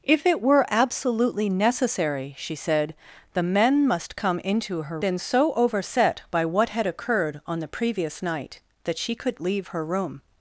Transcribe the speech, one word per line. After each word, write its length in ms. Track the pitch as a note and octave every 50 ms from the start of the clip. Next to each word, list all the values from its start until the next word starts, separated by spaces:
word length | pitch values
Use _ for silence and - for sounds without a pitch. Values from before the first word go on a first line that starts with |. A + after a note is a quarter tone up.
| _
If 220 | - D4+ D4 -
it 160 | F4+ E4+ G#3
were 240 | G#3 C4 C#4+ C#4+ A#3+ -
absolutely 760 | G#3 A3 B3+ B3 - - - C4 A#3 A3 A#3+ B3 D#3+ G3 G#3+
necessary, 840 | G3+ F#3 F#3 G#3 A#3 B3 - C4+ A3+ - - E3 D3+ C#3+ C3+ C3+ C#3 C3+
she 200 | - - - D#3+
said, 400 | D3 - - D#3 D3+ D3+ D#3 D#3 _ - - - - _ _ _
the 100 | F#3 E3+
men 440 | F3 F#3 G3+ A3 B3+ C#4 C#4+ C#4+
must 280 | C4 F#3 E3+ - - -
come 240 | - - F#3+ F3 F3
into 440 | - F#3+ G3+ A3+ - - F#3 E3 D3+
her 160 | D3 E3 D#3
been 200 | D3+ - F3+ F3
so 340 | - - - B3 D4 D#4+ -
overset 680 | - A#3+ A#3+ A3+ G3+ F3+ - - B3+ A3 F3 - - - _
by 140 | - E3 E3
what 260 | E3 E3+ G3 A#3 -
had 160 | G#3 A#3 A3
occurred 540 | F#3+ E3 - - - A#3 G#3 E3 D3+ D3 D3 _
on 140 | - E3 E3
the 80 | D#3+ D3
previous 520 | - - A#3 A#3 A3 F#3+ E3 D#3 - -
night, 400 | F#3 F3 E3 D3 B2+ - - - _ _ _ _ _
that 140 | - E3 -
she 160 | - - A#3+
could 240 | - - C4 A#3+ -
leave 280 | D#3 F3+ G3+ G3+ F3+
her 180 | - - E3 D#3
room. 360 | D#3 F3+ G3 F#3+ C#3 C3+ C#3 _ _ _ _